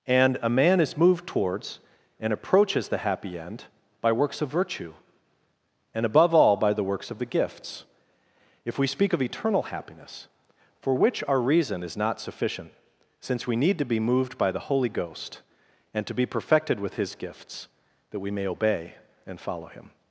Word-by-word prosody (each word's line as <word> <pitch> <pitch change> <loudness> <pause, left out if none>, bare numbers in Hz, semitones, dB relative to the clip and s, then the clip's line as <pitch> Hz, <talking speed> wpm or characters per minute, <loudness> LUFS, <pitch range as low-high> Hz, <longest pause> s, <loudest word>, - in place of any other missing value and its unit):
And 130 0 +5
a 115 - +1
man 140 +10 +5
is 155 -3 +1
moved 175 +2 +4
towards, 95 - -3 0.4
and 110 0 -1
approaches 195 - +2
the - - -1
happy 95 -3 -4
end 80 - -11 0.3
by 115 - +3
works 140 +7 0
of 150 - -1
virtue, 175 - -3 1.0
and 110 +1 -1
above 160 +9 +5
all 105 -10 +8
by 105 0 +2
the 105 0 -1
works 100 0 -4
of - - -8
the - - -4
gifts, - - -3 0.8
if 120 - -6
we 135 - +3
speak 180 +9 +1
of 170 -7 +1
eternal 195 - 0
happiness, - - -11 0.5
for 135 - 0
which 225 - +2
our 135 -2 +3
reason 140 - +2
is 85 -2 -8
not - - -1
sufficient, - - -5 0.5
since 125 -2 -4
we 120 - 0
need 165 - +2
to 145 - 0
be 115 -3 0
moved 125 +3 0
by 95 - +2
the - - -7
Holy 135 -3 +1
Ghost, 85 -6 -7 0.5
and 105 -1 -2
to - - -6
be 125 0 0
perfected 155 -7 +1
with 100 -1 -5
His - - -3
gifts - - -11 0.4
that 105 - -5
we 100 +1 -5
may 100 -1 -3
obey 95 -2 -1 0.3
and - - -12
follow - - -7
him. - - -19
125 Hz, 180 wpm, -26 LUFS, 105-155 Hz, 1.0 s, all